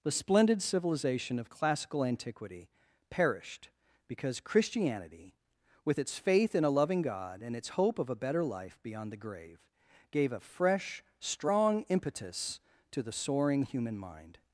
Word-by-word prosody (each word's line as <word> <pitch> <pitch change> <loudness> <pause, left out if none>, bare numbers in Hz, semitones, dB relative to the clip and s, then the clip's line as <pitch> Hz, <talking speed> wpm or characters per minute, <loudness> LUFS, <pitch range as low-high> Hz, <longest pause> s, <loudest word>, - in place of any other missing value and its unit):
The 150 - -1
splendid 200 +9 +5
civilization 155 - 0
of 115 - -7
classical 155 -2 0
antiquity 110 -7 -6 0.4
perished - - -1 0.4
because 130 -3 -5
Christianity, 110 - 0 0.5
with 150 -1 +1
its 140 - -2
faith 195 +3 +4
in 160 - +4
a 145 - +5
loving 150 +6 +3
God 95 - -5
and 120 0 -7
its 115 - -7
hope 205 +5 +2
of 130 - -2
a 125 - -2
better 165 +6 -1
life 95 - -7
beyond 110 -2 -9
the 110 - -11
grave, 85 -6 -14 0.4
gave 145 -3 +2
a 115 - -6
fresh, 185 +1 0 0.2
strong 215 +1 +2
impetus 140 - -2 0.3
to 135 - -3
the 115 -2 -10
soaring 140 +2 +1
human 115 -6 -4
mind. 85 -3 -15
135 Hz, 150 wpm, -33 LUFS, 110-170 Hz, 0.5 s, splendid